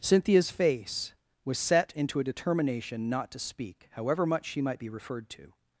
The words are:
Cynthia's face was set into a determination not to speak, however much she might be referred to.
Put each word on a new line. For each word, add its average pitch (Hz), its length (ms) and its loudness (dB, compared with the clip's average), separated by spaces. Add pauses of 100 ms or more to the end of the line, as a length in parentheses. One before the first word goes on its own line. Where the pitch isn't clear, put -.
Cynthia's 190 460 6
face - 640 -2 (320)
was 131 140 -2
set - 360 2
into 143 240 -2
a 135 40 0
determination 127 840 -2
not 127 240 -2
to 160 80 -12
speak, - 520 -10
however 147 340 0
much 160 220 -2
she - 120 -4
might 139 200 -2
be 113 100 -8
referred 113 400 -10
to. - 240 -18 (260)